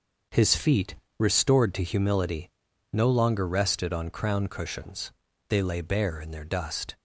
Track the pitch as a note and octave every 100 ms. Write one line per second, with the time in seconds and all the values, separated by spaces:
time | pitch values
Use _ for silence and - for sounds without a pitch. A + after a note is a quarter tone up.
0 | _ _ _ - A2 - - A#2+ F#2 -
1 | _ _ G#2+ - - C3+ A2 F#2+ F2 G2+
2 | G2+ G2+ F2 E2 - _ _ _ _ G#2+
3 | A#2+ B2 A#2 G#2+ F2+ F#2 G2 - F2 E2+
4 | E2 - G#2+ G2+ G2 - E2 - F2 F#2
5 | - _ _ _ _ G#2 F#2 F2 E2+ G2+
6 | G2+ D#2 D#2 D#2 D#2 F#2 E2 - - -